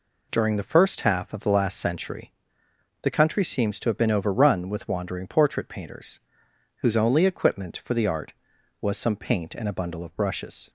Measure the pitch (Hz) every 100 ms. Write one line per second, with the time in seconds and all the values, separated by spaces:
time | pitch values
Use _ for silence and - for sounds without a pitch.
0 | _ _ _ 117 110 104 98 165 190 -
1 | 107 92 - 104 104 101 98 - 95 87
2 | - 101 - _ _ _ _ _ _ _
3 | 135 - 156 - 185 - 110 101 120 104
4 | 113 107 95 98 143 95 90 104 - 90
5 | 90 92 92 - 147 - - - 87 -
6 | - - _ _ _ _ _ _ 123 107
7 | 113 139 185 - 143 - 92 - - 117
8 | 104 78 - _ _ _ _ _ 101 101
9 | 117 104 - 101 82 - 104 95 87 82
10 | 85 - 101 - 92 - -